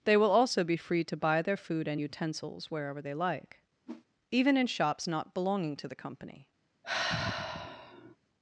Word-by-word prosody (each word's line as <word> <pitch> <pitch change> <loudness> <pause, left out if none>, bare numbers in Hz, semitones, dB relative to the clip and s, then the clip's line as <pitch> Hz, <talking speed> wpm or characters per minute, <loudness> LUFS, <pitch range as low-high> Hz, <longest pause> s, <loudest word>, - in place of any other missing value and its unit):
They 210 -1 +7
will 215 +1 +6
also 240 -5 +5
be 170 -1 +1
free 170 +1 0
to 170 - -6
buy 160 +1 +3
their 200 +3 0
food 160 -4 -4
and 150 0 -2
utensils 155 +1 -6
wherever 145 -2 -5
they 140 0 -7
like, 180 +4 -4 0.7
even 265 +3 +5
in 255 -1 +4
shops 150 -9 0
not 155 -2 -4
belonging 185 -5 -1
to - - -9
the - - -12
Company. - - -14
165 Hz, 155 wpm, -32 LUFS, 155-200 Hz, 0.7 s, They